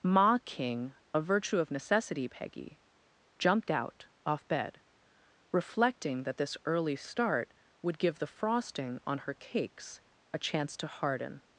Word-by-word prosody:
Ma 195 +6 +8
king 125 -1 -4 0.2
a 155 - +4
virtue 200 +3 +3
of 160 - +1
necessity, 140 - +1
Peggy - - -11 0.6
jumped 195 +5 +4
out - - -1 0.2
off - - 0
bed, - - -1 0.7
reflecting 180 - +2
that 130 - -4
this 145 -1 -1
early 160 -2 +2
start 235 +10 0 0.3
would 175 -2 -1
give 170 -2 +2
the 150 - 0
frosting 150 - -1
on 140 0 -1
her 140 +2 -5
cakes - - -5 0.3
a - - -2
chance 150 -2 -1
to 160 - -4
harden. 140 -4 -3
160 Hz, 140 wpm, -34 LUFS, 140-200 Hz, 0.7 s, Ma